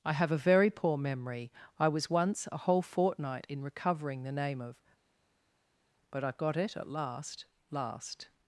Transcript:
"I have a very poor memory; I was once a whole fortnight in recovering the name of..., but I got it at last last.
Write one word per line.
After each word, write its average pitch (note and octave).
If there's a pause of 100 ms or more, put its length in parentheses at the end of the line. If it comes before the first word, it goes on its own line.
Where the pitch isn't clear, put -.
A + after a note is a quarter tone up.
"I D#3
have D3+
a E3
very F#3
poor D#3+
memory; B2+ (260)
I D#3
was D#3
once F3
a -
whole F3+
fortnight D#3
in C#3+
recovering C#3+
the C3+
name C#3+
of..., A#2+ (1300)
but C3+
I C3
got D#3
it F#3+
at -
last C#3+ (260)
last. A#2+ (180)